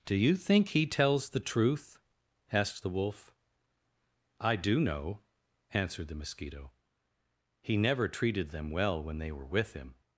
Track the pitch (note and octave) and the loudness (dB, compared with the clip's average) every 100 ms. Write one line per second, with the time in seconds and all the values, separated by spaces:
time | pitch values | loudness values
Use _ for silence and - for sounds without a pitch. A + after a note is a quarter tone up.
0 | - G2 A#2+ F#3 - G3+ G3+ D#3 D#3 - | 0 2 4 2 4 4 6 2 0 4
1 | C#3 C#3 - B2 - A#2 A2+ D3 - - | 4 4 0 -6 -2 2 2 2 -8 -20
2 | _ _ _ _ _ G#2 G2+ - F#2+ F#2 | _ _ _ _ _ 0 0 -4 -4 -2
3 | G2+ - - _ _ _ _ _ _ _ | -2 -4 -20 _ _ _ _ _ _ _
4 | _ _ _ _ A2 A2 G2+ B2+ B2+ D2 | _ _ _ _ 0 2 2 2 2 0
5 | D#2 G#2 _ _ _ _ _ G2+ F#2 - | -6 -8 _ _ _ _ _ -2 -2 -6
6 | D#2 D2+ D2 - C#2+ C#2+ C2+ _ _ _ | -8 -8 -10 -10 -12 -12 -16 _ _ _
7 | _ _ _ _ _ _ - G#2 A2 C3 | _ _ _ _ _ _ -2 2 2 2
8 | G2+ - A#2 G2 D#2 D#2 D2+ D#2+ G2+ E2 | -2 0 -2 0 -4 -6 -6 -2 0 -2
9 | D#2 D#2 D#2 D2 C#2 G2 A2+ D2 C2+ - | -6 -6 -8 -8 -2 -2 -2 -8 -16 -20
10 | _ | _